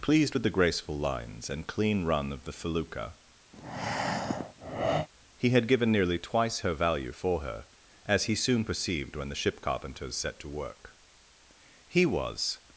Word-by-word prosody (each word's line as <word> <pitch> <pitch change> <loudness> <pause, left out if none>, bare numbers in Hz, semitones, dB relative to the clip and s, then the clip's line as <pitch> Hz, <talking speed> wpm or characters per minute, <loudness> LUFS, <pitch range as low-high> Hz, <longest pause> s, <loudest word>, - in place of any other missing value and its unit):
Pleased 150 -2 +5
with 135 - -1
the 110 - +4
graceful 85 -4 +2
lines 70 -3 -4
and 75 +4 -6
clean 105 -3 +1
run 75 -4 +1
of 70 - -11
the - - -8
felucca, 80 -2 -5 2.2
he 125 - +3
had 125 -1 +5
given 120 -3 +6
nearly 90 -5 +4
twice 115 +2 +1
her 90 -3 0
value 80 -7 0
for 90 -2 -1
her; - - -8 0.4
as 100 -2 +4
he 110 -2 +1
soon 115 +1 +3
perceived 75 - -2
when 70 -1 -6
the 70 - -3
ship - - 0
carpenters - - -5
set - - -3
to - - -11
work. 75 +1 -10 0.9
He 180 0 +5
was - - -1
90 Hz, 155 wpm, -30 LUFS, 75-115 Hz, 2.2 s, given